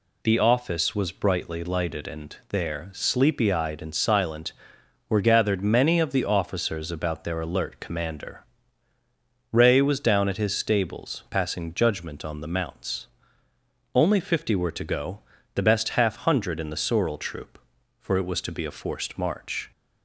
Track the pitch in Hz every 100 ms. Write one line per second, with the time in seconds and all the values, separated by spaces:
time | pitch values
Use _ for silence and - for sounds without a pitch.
0 | _ _ 110 110 113 120 - 85 - 104
1 | 92 - 101 90 - 85 85 92 87 76
2 | 76 76 76 - _ 101 82 73 90 -
3 | - 123 143 147 107 87 80 78 80 -
4 | - 104 87 78 - - - - _ _
5 | _ 107 101 113 104 95 101 117 147 170
6 | 156 135 - 104 92 92 - 80 80 82
7 | 85 82 - 82 80 92 82 - - 82
8 | 82 76 - - _ _ _ _ _ _
9 | _ _ _ _ _ 113 123 131 139 139
10 | 117 101 98 95 104 - - 107 92 -
11 | - - - 98 90 - 82 82 117 95
12 | 85 73 80 76 78 87 80 - - -
13 | - _ _ _ _ _ _ _ _ 123
14 | 175 208 - 160 - 98 87 - 80 80
15 | 73 101 _ _ _ - 98 110 - -
16 | 117 - - 139 95 80 78 76 - 113
17 | 85 76 - - - - _ _ _ _
18 | - 95 90 87 - 82 76 - 80 73
19 | - - 90 - - - - _ _ _